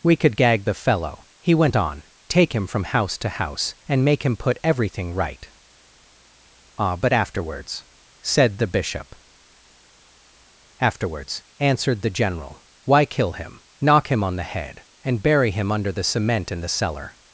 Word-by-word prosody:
"'We 170 0 +6
could 115 - +2
gag 115 -5 +4
the - - +1
fellow,' - - -2
he 175 - +3
went 160 -5 +4
on, 80 -7 -1 0.2
'take 175 -3 +4
him 110 -5 -1
from 100 0 -4
house - - 0
to - - -3
house - - -3
and 135 -2 +2
make 145 0 +3
him 130 -5 +1
put 125 +3 -1
everything 105 - -1
right.' 85 -5 -5 1.3
"'Ah, 95 -4 0
but 90 - +1
afterwards?' - - -3 0.4
said 105 -5 +3
the 115 - 0
Bishop. 90 - -4 1.6
"'Afterwards,' - - -2 0.2
answered 130 -5 +1
the 115 - 0
General, 90 -6 -3 0.2
'why 145 +2 +7
kill - - -1
him! - - -13 0.2
Knock 150 +1 +5
him 105 - +1
on 90 -1 -3
the 85 - -4
head - - -9 0.2
and 125 -5 -2
bury 140 -7 +4
him 105 +1 -2
under 100 -2 -1
the 95 -2 -5
cement 110 -2 0
in 85 -3 -6
the 85 - -7
cellar. - - -3
110 Hz, 165 wpm, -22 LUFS, 95-140 Hz, 1.6 s, why